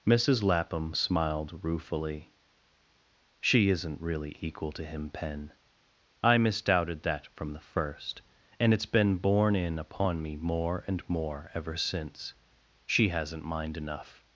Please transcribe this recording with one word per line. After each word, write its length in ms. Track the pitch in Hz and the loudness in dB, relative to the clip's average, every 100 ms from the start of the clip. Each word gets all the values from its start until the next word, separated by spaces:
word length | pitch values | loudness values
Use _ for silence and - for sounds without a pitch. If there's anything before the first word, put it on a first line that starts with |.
Missus 380 | - 117 - 123 | 6 4 6 4
Lapham 540 | 101 85 82 82 80 | 4 2 2 -4 -2
smiled 640 | 80 - 87 80 78 71 82 | -4 0 2 2 0 -4 -6
ruefully. 720 | 82 82 - 80 78 76 - _ _ _ _ _ _ _ _ _ _ _ | -4 -4 -2 -4 -2 -6 -12 _ _ _ _ _ _ _ _ _ _ _
"She 300 | - 123 98 | 2 4 4
isn't 320 | 87 85 73 | 2 -2 -6
really 340 | 82 78 76 - | -4 -4 -6 -6
equal 300 | 82 - 78 | -8 -6 -8
to 120 | 76 | -6
him, 280 | 78 78 76 | -8 -8 -8
Pen. 420 | - 78 73 73 - _ _ _ _ _ _ | -6 -6 -6 -10 -16 _ _ _ _ _ _
I 160 | 117 120 | 4 6
misdoubted 640 | 113 104 - 90 85 80 | 4 2 2 2 2 -2
that 240 | 85 76 - | -2 -4 -8
from 180 | - 78 | -8 -8
the 60 | 76 | -8
first, 640 | - 87 76 71 - - _ _ _ _ | -4 -2 -2 -6 -14 -14 _ _ _ _
and 140 | 117 | 2
it's 140 | 110 - | 2 2
been 300 | 113 104 92 | 4 4 2
borne 380 | 98 101 107 | 2 4 4
in 220 | 101 87 80 | 2 0 -4
upon 420 | 78 - 98 82 | -6 -2 0 0
me 180 | 80 76 | -4 -4
more 460 | 82 82 85 90 - | -2 0 0 -2 -4
and 200 | 92 - | -6 -2
more 440 | 85 78 73 78 | -2 -2 -6 -8
ever 240 | 85 80 80 | -8 -6 -4
since. 560 | - 85 76 - - - _ _ _ _ - | -4 -4 -6 -10 -16 -16 _ _ _ _ -2
She 220 | - 101 | 2 2
hasn't 360 | 85 78 80 | 0 -4 -6
mind 320 | 78 80 78 80 | -4 -4 -4 -4
enough." 480 | 76 73 - - _ | -6 -6 -10 -20 _